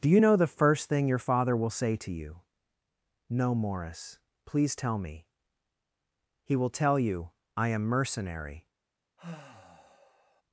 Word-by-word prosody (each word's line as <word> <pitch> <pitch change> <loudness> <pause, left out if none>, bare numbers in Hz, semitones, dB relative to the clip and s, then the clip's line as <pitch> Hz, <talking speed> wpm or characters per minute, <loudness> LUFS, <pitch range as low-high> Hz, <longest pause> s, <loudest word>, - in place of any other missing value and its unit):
Do 145 - +2
you 195 +5 +9
know 215 -1 +8
the 175 -3 +4
first 150 -1 +3
thing 140 -2 +1
your 125 -1 +2
father 125 +1 +1
will 115 -1 -1
say 115 -3 0
to 105 -2 -8
you?" 80 -1 -10 0.9
"No, 125 0 0
Morris; 95 -7 -6 0.3
please 145 -1 +1
tell 115 -4 -3
me." 80 -4 -10 1.1
"He 140 - -1
will 125 -1 0
tell 140 +3 +2
you 90 -9 -3 0.2
I 115 +2 0
am 110 -2 -1
mercenary." 95 - -3
115 Hz, 135 wpm, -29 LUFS, 95-135 Hz, 1.1 s, you